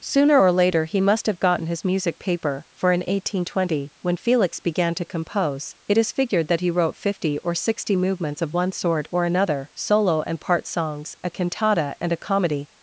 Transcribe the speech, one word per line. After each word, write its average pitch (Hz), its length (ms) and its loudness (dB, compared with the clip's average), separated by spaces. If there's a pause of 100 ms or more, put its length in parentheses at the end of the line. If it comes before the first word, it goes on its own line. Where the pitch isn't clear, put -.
Sooner 285 380 4
or 185 140 6
later 180 320 4
he 185 160 0
must 196 260 2
have 190 140 -2
gotten 180 260 0
his 170 160 -4
music 185 360 0
paper 156 540 -4
for 180 200 2
in 180 120 0
eighteen 190 380 -2
twenty, 170 480 -2 (100)
when 175 140 0
Felix 233 460 0
began 170 340 0
to 170 100 -4
compose, 160 720 -4 (140)
it 214 80 4
is 226 160 2
figured 170 340 0
that 170 140 0
he 180 100 0
wrote 165 240 0
fifty 160 440 -2
or 175 140 -2
sixty - 440 -2
movements 180 440 -2
of 156 120 -2
one 180 180 0
sort 170 400 -2
or 175 140 0
another, 170 500 0
solo 202 460 2
and 160 180 -6
part - 280 -2
songs, 151 540 -6
a 180 80 -6
cantata 180 680 -2
and 170 140 -2
a 165 40 -2
comedy. 160 520 -2 (140)